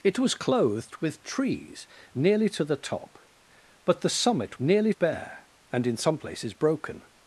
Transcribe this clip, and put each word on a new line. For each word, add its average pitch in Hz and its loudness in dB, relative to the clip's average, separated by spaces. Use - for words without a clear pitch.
It 196 2
was 254 2
clothed 131 0
with - -6
trees - -6
nearly 202 4
to - -2
the 147 0
top; - -8
but - 2
the 175 0
summit 160 0
nearly 202 4
bare, - -2
and 123 0
in 117 0
some 156 0
places - -10
broken. 151 -2